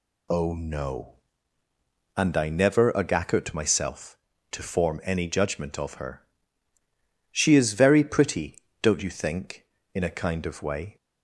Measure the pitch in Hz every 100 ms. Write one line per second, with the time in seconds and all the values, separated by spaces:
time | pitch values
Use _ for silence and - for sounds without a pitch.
0 | _ _ _ 87 85 85 80 73 69 64
1 | - _ _ _ _ _ _ _ _ _
2 | _ - 95 78 78 80 98 113 117 101
3 | 90 87 82 104 - 80 73 - 69 -
4 | - _ _ _ _ - - - 85 78
5 | - 92 87 95 101 - 71 - 73 -
6 | 65 60 _ _ _ _ _ _ _ _
7 | _ _ _ - - 147 117 104 135 151
8 | 147 - 147 - 73 _ _ _ 110 90
9 | 90 - 80 87 - - _ _ _ 95
10 | 87 - 90 82 78 - 76 73 92 _
11 | _ _